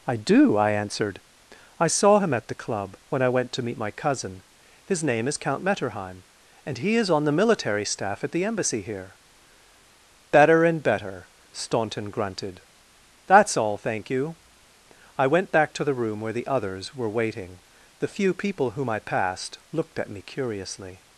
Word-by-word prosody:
"I 130 Hz, -, -1 dB
do," 220 Hz, -, +5 dB
I 105 Hz, 0 st, +4 dB
answered. 105 Hz, -1 st, -3 dB, 0.6 s
"I 170 Hz, -, +4 dB
saw 205 Hz, +5 st, +6 dB
him 200 Hz, -7 st, +1 dB
at 115 Hz, -, -2 dB
the -, -, -8 dB
club 100 Hz, -1 st, -7 dB
when 140 Hz, -3 st, -1 dB
I 125 Hz, -, +4 dB
went 125 Hz, 0 st, 0 dB
to 130 Hz, -, -4 dB
meet 120 Hz, 0 st, -6 dB
my 105 Hz, -3 st, -5 dB
cousin. 105 Hz, -9 st, -4 dB, 0.4 s
His 190 Hz, -4 st, -2 dB
name 120 Hz, -4 st, 0 dB
is 150 Hz, -, -1 dB
Count 140 Hz, +2 st, -4 dB
Metterheim, 105 Hz, -, -4 dB, 0.4 s
and -, -, -7 dB
he 205 Hz, +5 st, 0 dB
is 230 Hz, -6 st, +2 dB
on 150 Hz, -1 st, +3 dB
the 145 Hz, -, +2 dB
military 180 Hz, -, +2 dB
staff 100 Hz, +1 st, -4 dB
at -, -, -4 dB
the 170 Hz, +3 st, -1 dB
Embassy 210 Hz, -7 st, -1 dB
here." 95 Hz, -4 st, -11 dB, 1.2 s
"Better 165 Hz, +2 st, +8 dB
and 165 Hz, -3 st, +3 dB
better," 95 Hz, -7 st, -2 dB, 0.2 s
Staunton 105 Hz, -1 st, -4 dB
grunted. 95 Hz, -2 st, -7 dB, 0.7 s
"That's 200 Hz, +2 st, +8 dB
all, 105 Hz, -2 st, 0 dB
thank 110 Hz, -1 st, -6 dB
you!" 140 Hz, +5 st, -3 dB, 0.8 s
I 135 Hz, -, +3 dB
went 175 Hz, +7 st, +2 dB
back 155 Hz, -2 st, +4 dB
to 160 Hz, -, -3 dB
the 145 Hz, -1 st, 0 dB
room 110 Hz, -3 st, -4 dB
where 110 Hz, 0 st, -5 dB
the 120 Hz, -, -6 dB
others 100 Hz, -3 st, -4 dB
were 120 Hz, -4 st, -4 dB
waiting. 110 Hz, -5 st, -4 dB, 0.4 s
The -, -, -2 dB
few 190 Hz, -3 st, 0 dB
people 185 Hz, -, -3 dB
whom 140 Hz, -3 st, -5 dB
I 110 Hz, -1 st, -2 dB
passed 95 Hz, -2 st, -4 dB
looked 165 Hz, +1 st, -5 dB
at -, -, -6 dB
me 100 Hz, -3 st, -12 dB
curiously. 95 Hz, -6 st, -8 dB
125 Hz, 180 wpm, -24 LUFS, 105-160 Hz, 1.2 s, Better